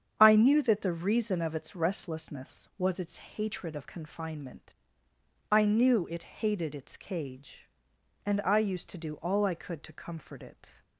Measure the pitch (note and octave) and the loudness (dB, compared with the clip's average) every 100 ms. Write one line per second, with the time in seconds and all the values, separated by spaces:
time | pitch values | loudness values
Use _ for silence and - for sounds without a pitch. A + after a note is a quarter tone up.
0 | _ _ G#3+ G#3+ A#3+ D4 B3 G#3 F#3 E3+ | _ _ 8 8 6 4 4 2 0 -2
1 | F3+ A#3 - F3 E3 D#3 - F#3 E3 G3+ | 0 0 0 -2 -2 -4 -6 0 0 0
2 | - D#3+ - C#3 C3 - - - F#3 F3+ | -6 -8 -6 -10 -10 -16 -18 -2 -2 -2
3 | F3 - - - G#3+ - E3 D3+ - E3+ | -6 -8 -12 -6 -6 -4 -8 -8 -10 -12
4 | D#3 - D#3+ D#3 C3+ - - - _ _ | -12 -8 -8 -8 -10 -14 -18 -20 _ _
5 | _ _ _ _ _ G#3+ G#3 G#3+ B3+ A#3 | _ _ _ _ _ 4 4 4 6 4
6 | E3 E3+ - - G#3+ G3+ D#3+ C#3+ - - | 2 -6 -8 -2 -2 0 -2 -4 -8 -12
7 | - F3 C#3 C3 C#3 - _ _ _ _ | -6 -4 -4 -8 -16 -20 _ _ _ _
8 | _ _ - G3+ - G#3+ G#3 F3+ - E3+ | _ _ -2 0 4 2 2 -2 -6 -6
9 | D#3 D3+ E3+ G3+ G3+ F3 - D#3+ - - | -6 -4 0 2 2 -2 -6 -8 -8 -12
10 | - E3 - C3 C3+ - - - _ | -8 -8 -10 -12 -12 -16 -20 -20 _